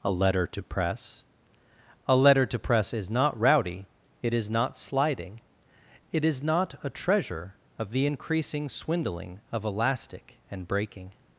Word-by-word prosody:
A 100 - +1
letter 95 -1 +2
to - - -7
press, - - -4 0.8
a 130 - +6
letter 135 0 +8
to 120 - -3
press 115 -3 +1
is 105 -4 -4
not 130 +3 +2
rowdy, 95 -5 +3 0.4
it 120 -1 0
is 110 -3 0
not 115 +3 0
sliding, 135 -7 -1 0.7
it 155 -1 0
is 150 -5 +1
not 160 +5 +1
a 140 - -4
treasure 135 - -1 0.2
of 110 -2 -5
the 130 +3 +2
increasing 150 0 -1
swindling 95 - -4
of 115 -2 -3
elastic 115 +5 -2
and 95 -3 -8
breaking. 100 -1 -4
115 Hz, 150 wpm, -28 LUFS, 100-140 Hz, 0.8 s, letter